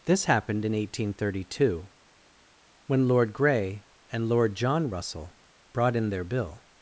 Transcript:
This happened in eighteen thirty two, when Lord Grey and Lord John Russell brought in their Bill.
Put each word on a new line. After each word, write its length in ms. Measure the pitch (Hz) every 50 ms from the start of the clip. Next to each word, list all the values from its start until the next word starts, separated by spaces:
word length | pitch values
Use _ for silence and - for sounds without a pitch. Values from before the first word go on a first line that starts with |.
| _
This 200 | - 180 190 -
happened 400 | - 139 110 - - 104 107 104
in 80 | 110 110
eighteen 400 | 107 107 101 - - 110 101 98
thirty 440 | - 107 101 95 98 92 _ -
two, 300 | - 143 120 90 80 90 - _ _ _ _ _ _ _ _ _ _ _ _ _ _ _ _ _ _ _
when 200 | - 135 131 131
Lord 280 | 123 127 123 120 110 104
Grey 480 | 127 139 147 139 113 98 95 98 104 - _ _ _ _ _
and 200 | - 113 113 113
Lord 240 | 120 120 117 110 101
John 360 | 98 120 127 143 165 165 127
Russell 440 | 95 87 87 - - 82 76 80 - _ _ _ _ _ _ _
brought 240 | - 123 120 127 120
in 140 | 117 110 107
their 140 | 101 90 87
Bill. 360 | 90 123 131 107 78 - - _ _ _ _